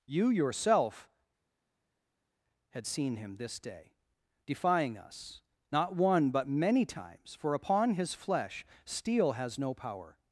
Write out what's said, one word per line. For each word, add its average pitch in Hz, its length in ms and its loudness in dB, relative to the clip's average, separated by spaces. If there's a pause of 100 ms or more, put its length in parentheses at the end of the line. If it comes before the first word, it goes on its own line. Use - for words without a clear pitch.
You, 175 240 2
yourself, 160 800 2 (1600)
had 117 180 -10
seen 135 300 -2
him 101 200 -10
this 113 220 -10
day 87 340 -14 (540)
defying 147 520 0
us, - 440 -16 (300)
not 170 220 0
one 175 360 4
but 135 180 0
many 185 380 2
times, - 480 -16
for 147 200 -4
upon 208 400 2
his 175 200 -4
flesh 139 520 -4 (200)
steel 220 460 0
has 123 260 -6
no 135 160 -2
power. 95 440 -10 (140)